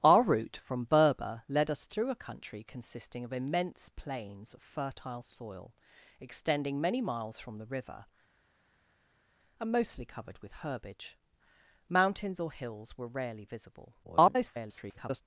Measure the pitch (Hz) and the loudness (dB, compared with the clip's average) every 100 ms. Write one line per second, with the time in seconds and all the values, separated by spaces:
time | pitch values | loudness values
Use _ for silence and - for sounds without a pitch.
0 | 151 190 233 117 113 - - 123 120 156 | 10 10 8 4 2 -10 -6 -4 6 8
1 | 156 - 107 113 - 143 151 147 - - | 8 6 -4 -8 0 2 2 0 -4 -2
2 | 247 254 - 117 - 107 - 127 - 120 | -2 -2 -8 -12 -10 -12 -10 -12 -10 -12
3 | - 123 120 127 131 175 180 - - - | -10 -8 -4 -4 0 0 0 -6 -12 -10
4 | 151 131 104 98 110 - - - 135 - | -6 -6 -8 -12 -14 -16 -10 -6 -4 -6
5 | 131 120 - - 113 95 90 _ _ - | -8 -8 -10 -10 -10 -10 -14 _ _ -20
6 | - _ 123 - - 147 143 139 170 247 | -20 _ -8 -4 0 0 0 0 0 0
7 | 202 117 110 - - 107 110 131 - - | 0 -2 -4 -6 -10 -10 -6 -6 -6 -14
8 | - _ _ _ _ _ _ _ _ _ | -16 _ _ _ _ _ _ _ _ _
9 | _ _ _ _ _ _ 226 233 233 - | _ _ _ _ _ _ 0 2 0 -4
10 | 117 - 117 - 104 - 156 123 104 98 | -8 -10 -12 -14 -16 -8 -6 -6 -8 -12
11 | - - _ _ _ _ _ _ _ 180 | -16 -18 _ _ _ _ _ _ _ 4
12 | 190 202 202 180 165 - 123 107 107 - | 4 2 -4 -4 -4 -4 -8 -8 -12 -10
13 | 120 131 123 110 101 117 - - - _ | -6 -4 -4 -6 -10 -12 -12 -18 -20 _
14 | - - 175 - - 120 110 - 101 - | 0 8 8 6 -2 -6 -8 -8 -12 -8
15 | 123 131 | -6 -4